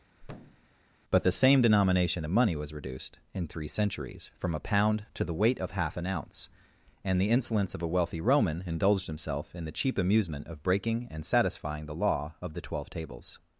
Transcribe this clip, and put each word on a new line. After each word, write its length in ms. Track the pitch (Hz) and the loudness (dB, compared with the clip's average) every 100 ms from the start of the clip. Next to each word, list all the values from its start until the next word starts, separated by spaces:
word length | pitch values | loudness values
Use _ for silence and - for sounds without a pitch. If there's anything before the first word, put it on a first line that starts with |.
| _ _ - - - _ _ _ _ _ _ | _ _ -16 -16 -18 _ _ _ _ _ _
But 140 | 92 | 2
the 80 | 92 | 4
same 300 | - 131 139 | 6 6 6
denomination 640 | 117 104 95 92 90 85 | 6 6 6 4 2 0
of 60 | 78 | 0
money 260 | 101 117 78 | 2 2 0
was 160 | 73 | -4
reduced, 460 | 76 67 65 - - _ | -6 -6 -8 -10 -16 _
in 160 | 98 82 | -6 -4
three 200 | 82 76 | -4 -4
centuries, 640 | - 104 - 64 - - _ | 0 0 -2 -8 -8 -14 _
from 160 | 90 78 | -2 -2
a 40 | |
pound 460 | - 101 107 107 104 | 0 2 2 0 -6
to 100 | - | -6
the 120 | 85 82 | -4 2
weight 240 | 110 131 | 2 2
of 120 | 87 | -4
half 260 | 98 80 87 | -2 -4 -4
an 100 | 87 | -4
ounce: 420 | 90 - - - - _ _ _ _ | -4 -6 -10 -10 -14 _ _ _ _
and 180 | 98 92 | 0 2
the 80 | 101 | 4
insolence 460 | 120 - 110 98 82 | 2 2 0 0 -2
of 80 | |
a 100 | 82 | 0
wealthy 260 | 90 85 82 | 0 0 0
Roman 440 | 92 143 95 80 90 | 2 4 2 0 -4
indulged 400 | 82 95 101 - | 0 2 2 0
himself 480 | 78 - 71 - | -6 -4 -4 -4
in 120 | 87 80 | -6 -4
the 120 | - | -2
cheap 220 | 135 - | -2 0
amusement 480 | 90 110 90 71 - | 4 4 2 -6 -8
of 160 | 76 | -4
breaking 420 | - 98 113 113 120 | 0 0 0 -4 -4
and 120 | 78 | -6
satisfying 640 | - 120 98 - 76 76 76 | 0 2 2 -2 -6 -6 -6
the 80 | |
law 400 | 78 101 76 73 - | -2 0 0 -4 -8
of 140 | 87 80 | -8 -8
the 60 | |
twelve 280 | - 78 71 | -6 -6 -6
tables. 480 | 82 78 60 - - _ | -8 -8 -10 -12 -14 _